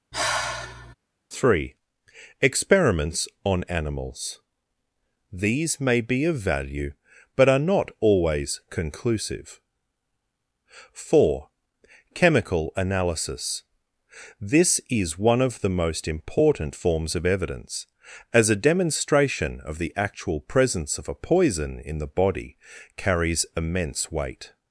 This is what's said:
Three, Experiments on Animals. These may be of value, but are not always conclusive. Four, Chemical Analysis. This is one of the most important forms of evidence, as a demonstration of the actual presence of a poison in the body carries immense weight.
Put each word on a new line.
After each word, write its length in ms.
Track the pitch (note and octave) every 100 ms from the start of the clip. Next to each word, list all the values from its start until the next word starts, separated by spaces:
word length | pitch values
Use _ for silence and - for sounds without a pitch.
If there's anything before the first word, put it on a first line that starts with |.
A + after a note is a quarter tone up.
| _ - - - - - - - - - _ _ _
Three, 440 | - C3+ F2+ C2 _ _ _ _ - - _
Experiments 840 | C3+ - - G3 D#3 E2+ D2+ E2 - _
on 200 | G2+ F#2 -
Animals. 720 | F2 D2+ C#2 C2 C2+ - - _ _ _ _ _ _ _ _ _
These 480 | F#2 G#2 B2+ D#3+ -
may 220 | C3+ A#2+
be 240 | A2+ B2+ D#3+
of 120 | D3
value, 540 | F#2+ C#2+ C#2 C#2+ C#2+ - _ - _ -
but 120 | C3
are 160 | C3+
not 260 | D#3 G3 - -
always 580 | A2 G2 E2 D2+ C#2+ - _
conclusive. 920 | - D#2 - A#2+ A2 - - - - _ _ _ _ _ _ _ _ _ _ _ - -
Four, 560 | - - D#3 F#2 C2+ - _ _ _ _ - _
Chemical 600 | - F3 C#3+ - F2 D#2 -
Analysis. 880 | F#2 F#2+ F2+ D#2+ - B1+ - - _ _ _ _ _ - - _
This 400 | G2+ D3 F3+ - -
is 280 | A#2+ F2 F2
one 220 | A2 A#2+
of 220 | C3 -
the 140 | G2 F2+
most 300 | E2 D#2 -
important 680 | D#2 - - D#3 - D2+ -
forms 400 | F2+ D#2+ D#2+ F2+
of 100 | F2
evidence, 600 | F#2+ E2 B1+ - - - _ - - _
as 160 | A#2 G#2+
a 160 | G2+ C#3+
demonstration 960 | F3+ E3+ - - C#3+ C#3+ - D2 B1
of 140 | - D#2
the 160 | E2 -
actual 460 | G2+ - - D#2
presence 560 | - C3+ C3 F#2 D2 -
of 100 | -
a 60 |
poison 680 | - - F3 E3+ D#2+ C#2+ B1+
in 180 | C2+ D#2
the 160 | D2
body 440 | - F#2+ F2 B1 _ - - - -
carries 480 | G2+ F2 E2+ E2 - -
immense 560 | E2 F2+ D#2 - -
weight. 400 | D#2 C2+ - - _ _